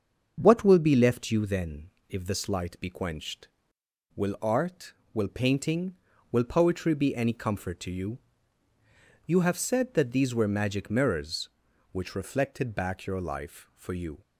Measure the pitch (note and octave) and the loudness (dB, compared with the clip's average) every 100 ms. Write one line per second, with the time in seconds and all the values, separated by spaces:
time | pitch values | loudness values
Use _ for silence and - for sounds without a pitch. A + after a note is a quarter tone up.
0 | _ _ _ - G3 A#3 G3 F#3 D#3 C3 | _ _ _ 4 6 6 8 6 6 6
1 | A#2+ - - A2 G#2 G2 E2+ D2 E2 _ | 6 2 -2 -2 -2 -4 -4 -10 -16 _
2 | _ G2 F2+ F#2+ - F#2+ F2 - F2+ - | _ -8 -6 -6 -2 -4 -4 -8 -12 -6
3 | F#2 D#2 - - - _ _ _ _ _ | -6 -6 -10 -14 -18 _ _ _ _ _
4 | _ - G2+ G2 A2 A#2 F3 _ - _ | _ -4 -4 -2 0 0 0 _ -20 _
5 | _ A2 G2+ - B2+ C#3 D#3+ E3 F#3 - | _ -4 -4 0 0 0 -2 -4 -6 -12
6 | _ _ _ A#2+ A#2+ E3 E3+ E3+ E3 D3 | _ _ _ -2 2 2 2 2 -2 0
7 | C#3+ - A#2 A2+ A2+ G2+ - E2+ - F#2 | 0 0 -2 -2 -4 -4 -6 -8 -8 -6
8 | F#2+ B2 _ _ _ _ _ _ _ _ | -6 -8 _ _ _ _ _ _ _ _
9 | _ _ - F3+ F3 F3 - B3+ B3+ - | _ _ 0 2 2 -2 -2 -2 0 0
10 | B2+ C3 C3+ A#2 G#2 G2+ G#2 G2 - A2 | 0 0 0 2 2 2 0 -4 -2 0
11 | C#3 E2 D2+ F2 - _ _ _ _ F#2+ | 2 0 -4 -10 -10 _ _ _ _ -8
12 | F2+ G2 F#2+ C3 C#3 - C3 G2+ F#2 F#2 | -6 -8 -6 -4 -4 -4 -6 -4 -6 -6
13 | - F#2+ E2+ C#2+ D2 - - _ - F#2 | -6 -6 -4 -6 -10 -16 -20 _ -10 -8
14 | E2+ D2+ _ | -8 -12 _